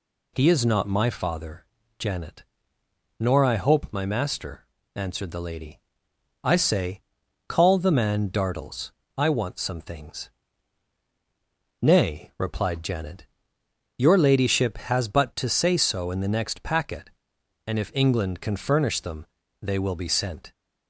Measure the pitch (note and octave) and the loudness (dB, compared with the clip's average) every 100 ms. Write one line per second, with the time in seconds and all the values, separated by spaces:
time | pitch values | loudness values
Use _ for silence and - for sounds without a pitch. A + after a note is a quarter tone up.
0 | _ _ _ - C#3+ E3 A#2 G#2 G2+ G2 | _ _ _ 2 4 4 4 2 2 0
1 | A#2 - F2+ D#2+ D#2+ D#2 _ _ _ _ | 0 0 -4 -4 -8 -12 _ _ _ _
2 | A2 F#2 D#2 - _ _ _ _ _ _ | -4 -4 -6 -14 _ _ _ _ _ _
3 | _ _ A2+ C#3 C3 A2 F#2+ D3+ - G2+ | _ _ 2 4 4 2 2 2 0 -4
4 | G2 G#2+ C#3+ - - - _ _ _ - | -2 -2 -2 -6 -10 -14 _ _ _ -6
5 | F#2+ - F#2 F2+ E2+ E2 D#2 D#2 _ _ | -6 -6 -6 -6 -6 -8 -10 -16 _ _
6 | _ _ _ _ C3 F3 - G2+ F2+ G2+ | _ _ _ _ 0 0 2 0 -2 -6
7 | _ _ _ _ _ - F3 F#3+ F#3 C#3+ | _ _ _ _ _ 4 4 6 4 2
8 | G#2+ G#2 G2+ G#2 F#2+ E2+ C#2+ - - _ | 2 0 0 0 -2 -4 -10 -12 -14 _
9 | _ - D3+ C3+ F#2 - - F2 - D#2 | _ -2 0 0 -2 -6 -8 -8 -10 -12
10 | D2+ - - _ _ _ _ _ _ _ | -12 -14 -16 _ _ _ _ _ _ _
11 | _ _ _ _ _ _ _ _ B2 F3+ | _ _ _ _ _ _ _ _ 4 6
12 | F#2+ D2+ - - F#2 - F#2 E2 D#2 E2+ | 4 -4 -14 -6 -4 -2 -2 -2 -4 -6
13 | D#2 - - _ _ _ _ _ _ - | -6 -12 -20 _ _ _ _ _ _ 2
14 | C3 F#3+ C#3+ C3+ B2+ - A#2+ - - B2+ | 4 6 6 4 4 2 0 -2 -2 -2
15 | A2 C#3+ C3+ - C3 - F3 F3 - F#2+ | 2 0 0 -4 -4 0 0 2 0 -2
16 | F2 F#2+ G2 A2 A2 - - D#3+ D#3 D2+ | -4 -2 0 -2 -2 -8 -2 -4 -2 -12
17 | - _ _ _ _ _ - A2 G2+ C3+ | -14 _ _ _ _ _ -4 -2 -2 2
18 | C3+ A#2+ G2 F2+ - G2 - D3 C3 - | 2 2 -2 -4 -4 -4 0 0 0 -4
19 | - D#2+ - _ _ _ G2 G2 F#2+ F2 | -6 -10 -14 _ _ _ -4 -2 -2 -4
20 | E2+ - G2+ D#2 - _ _ _ | -2 -2 -4 -10 -16 _ _ _